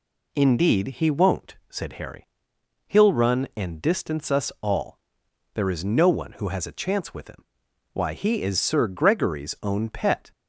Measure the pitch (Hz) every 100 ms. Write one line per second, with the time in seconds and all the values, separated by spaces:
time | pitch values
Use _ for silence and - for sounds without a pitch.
0 | _ _ _ 147 139 120 170 101 110 127
1 | 160 143 185 104 - - _ - 78 -
2 | 69 - _ _ _ _ _ _ _ 208
3 | 214 131 120 127 135 - 90 80 147 180
4 | - 156 - 139 - - 104 90 58 _
5 | _ _ _ _ _ - 95 85 95 117
6 | 180 104 71 - 98 92 82 - - 202
7 | - 80 - - _ _ _ _ _ 98
8 | 82 78 208 240 95 92 - 156 110 92
9 | 165 214 110 73 73 - 104 101 110 -
10 | 208 - - _